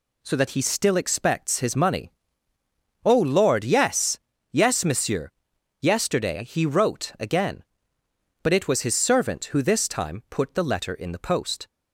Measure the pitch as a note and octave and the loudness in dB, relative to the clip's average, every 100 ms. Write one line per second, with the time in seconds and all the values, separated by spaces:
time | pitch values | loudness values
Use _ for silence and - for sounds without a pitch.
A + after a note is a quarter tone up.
0 | _ _ - C#3 C3+ C#3 - - G3+ F3+ | _ _ -4 -2 0 0 -2 0 2 2
1 | - - F3 B2 - - B2 C3 F#3 A2 | -2 0 0 0 -4 -4 -2 0 0 -2
2 | - _ _ _ _ _ _ _ _ _ | -8 _ _ _ _ _ _ _ _ _
3 | F#3 B3 D3 D3+ G#3+ A2+ A2 A3+ B3 - | 2 4 4 4 4 2 2 2 2 0
4 | - - _ _ _ C#3+ A3+ B3+ E3+ B2+ | -4 -6 _ _ _ 2 2 2 0 -2
5 | - F#2+ C#2 _ _ _ _ _ D3+ A3 | -2 -4 -6 _ _ _ _ _ 0 2
6 | - C#3 G#2 D#2+ B2 E3 D#3+ D3+ G#3 - | 0 -2 -2 -6 -6 -2 0 2 0 -2
7 | - - A2 E3 F#3 - _ _ _ _ | -14 -10 -2 -2 -2 -6 _ _ _ _
8 | _ _ _ _ D#3 F#3 - C3 B2 - | _ _ _ _ 0 0 2 -2 0 0
9 | - B3+ D#3+ E2 - C#3+ C3+ A3 - - | 2 2 2 -4 -2 0 2 0 -2 -4
10 | D#2 F#2 _ - C3+ - E3 F#2+ - - | -6 -8 _ -4 -2 -2 -2 -2 -4 -6
11 | F2+ F2 - F3 - - - _ _ | -8 -8 -2 -2 -2 -10 -12 _ _